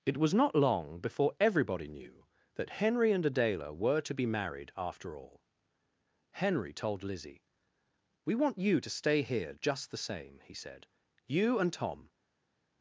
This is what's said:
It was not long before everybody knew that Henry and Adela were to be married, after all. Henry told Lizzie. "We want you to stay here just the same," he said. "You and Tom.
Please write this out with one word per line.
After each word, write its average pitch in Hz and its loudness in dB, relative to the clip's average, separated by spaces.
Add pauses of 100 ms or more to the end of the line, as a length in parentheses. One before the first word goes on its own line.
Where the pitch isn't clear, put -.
It 135 2
was 156 4
not 269 4
long 90 4
before 131 0
everybody 113 2
knew 73 -16 (300)
that - -6
Henry 226 4
and 185 0
Adela 113 2
were 117 0
to 147 -8
be 131 0
married, 90 -4
after 87 -6
all. 67 -16 (880)
Henry 135 0
told 101 -4
Lizzie. 82 -8 (840)
"We 185 0
want 262 0
you 180 4
to - -10
stay 151 0
here 92 -2
just 135 -4
the - -8
same," 69 -10
he - -18
said. 67 -16 (400)
"You 214 0
and 175 2
Tom. 76 -6 (720)